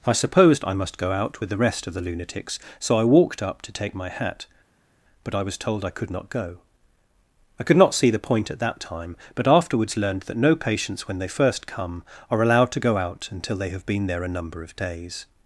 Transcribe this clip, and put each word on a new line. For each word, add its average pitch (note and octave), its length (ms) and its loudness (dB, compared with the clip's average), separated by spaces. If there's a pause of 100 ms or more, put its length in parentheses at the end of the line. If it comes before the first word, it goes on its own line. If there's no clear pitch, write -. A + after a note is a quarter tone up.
I A#2+ 100 2
supposed E3 520 6
I F#2+ 80 0
must F#2+ 240 -4
go F#2 140 -2
out G2+ 320 -4
with G2+ 80 -6
the G2+ 80 -4
rest A2+ 280 0
of F2+ 80 -8
the F2+ 80 -6
lunatics, F2 560 -8 (220)
so - 180 0
I A2 60 4
walked C3+ 400 6
up F#2+ 200 -6
to - 100 -16
take - 200 -6
my F#2 160 -8
hat, - 380 -8 (760)
but A2 140 -6
I G2+ 80 -2
was F#2+ 120 -6
told G#2+ 280 -4
I F#2 60 -4
could - 200 -8
not F#2 200 -8
go. F2+ 260 -6 (1040)
I - 40 -4
could E3 120 6
not F#3 180 8
see B2 160 4
the A2+ 80 0
point A2 320 0
at - 80 -8
that - 220 -6
time, E2+ 360 -10 (200)
but B2 100 -2
afterwards C3+ 500 2
learned G2 260 -2
that - 160 -8
no D3+ 180 4
patients, G#2+ 500 -4
when F#2+ 140 -6
they F#2 80 -4
first - 400 -2
come, F2 340 -8 (260)
are A2 140 2
allowed A#2+ 300 6
to C3+ 80 -4
go A2+ 160 2
out F2+ 340 -4
until G2+ 260 -6
they F#2+ 140 -4
have F#2 160 -8
been G2+ 220 0
there F2 160 -2
a F2+ 40 -4
number E2+ 360 -6
of E2 100 -18
days. F2 520 -10 (200)